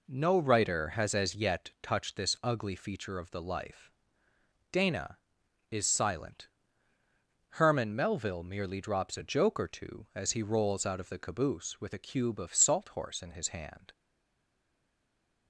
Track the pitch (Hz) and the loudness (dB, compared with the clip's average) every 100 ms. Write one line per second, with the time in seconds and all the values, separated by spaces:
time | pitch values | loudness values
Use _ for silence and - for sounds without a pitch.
0 | - 131 160 190 147 117 95 85 78 110 | -8 -2 2 4 6 6 6 0 -2 0
1 | 107 104 95 104 104 87 - _ - 104 | 0 2 0 0 0 0 -4 _ -2 -2
2 | - - 95 - 123 113 104 92 - 95 | -2 -4 -2 0 -2 -2 -4 -6 -6 -8
3 | - 92 85 90 85 87 - - - _ | -6 -8 -6 -8 -4 -4 -4 -14 -20 _
4 | _ _ _ _ _ _ _ 180 190 113 | _ _ _ _ _ _ _ 2 2 2
5 | 67 - _ _ _ _ _ 107 - - | -4 -12 _ _ _ _ _ -2 2 4
6 | 107 82 78 - - _ _ _ _ _ | 4 2 -8 -14 -20 _ _ _ _ _
7 | _ _ _ _ _ - 160 147 110 110 | _ _ _ _ _ 4 4 6 2 0
8 | 190 196 107 87 87 98 98 95 104 98 | 0 0 -2 -4 -6 -4 -2 -4 0 -2
9 | 90 - 78 135 208 - 95 - - 104 | -2 -6 -2 2 2 2 -6 -6 -12 -12
10 | - 104 98 117 104 110 104 98 101 92 | -12 -6 -2 -2 0 2 2 2 -2 -4
11 | 92 92 - 87 139 90 - - 104 104 | -6 -8 -8 0 0 0 -6 -10 -10 -10
12 | - 139 120 101 87 - - 170 - - | -4 0 0 -2 -4 2 4 4 -2 -8
13 | - - 87 82 78 85 76 - - _ | -6 -8 -10 -6 -6 -6 -10 -14 -20 _
14 | _ _ _ _ _ _ _ _ _ _ | _ _ _ _ _ _ _ _ _ _
15 | _ _ _ _ | _ _ _ _